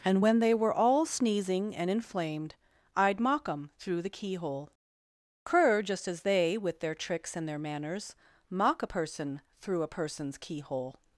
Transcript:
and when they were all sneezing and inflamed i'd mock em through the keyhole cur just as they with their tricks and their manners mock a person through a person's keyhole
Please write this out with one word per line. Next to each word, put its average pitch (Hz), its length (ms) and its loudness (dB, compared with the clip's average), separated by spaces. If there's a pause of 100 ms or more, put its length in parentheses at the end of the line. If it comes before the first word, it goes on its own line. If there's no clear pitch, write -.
and 196 200 4
when 220 180 6
they 226 160 4
were 220 180 2
all 262 340 4
sneezing 202 680 0
and 175 160 -2
inflamed 160 640 -4 (420)
i'd 196 240 4
mock 269 280 0
em 147 300 -6
through 175 240 -4
the 190 80 -6
keyhole 170 600 -8 (760)
cur 262 380 4
just 196 240 -4
as 175 160 -6
they 190 380 2
with 180 220 -4
their 160 140 -2
tricks - 420 -6
and 160 120 -4
their 151 100 -6
manners 151 560 -6 (360)
mock 208 320 2
a 220 40 -4
person 156 560 -6 (200)
through 180 220 -2
a 151 60 -2
person's 151 500 -6
keyhole 135 580 -8 (220)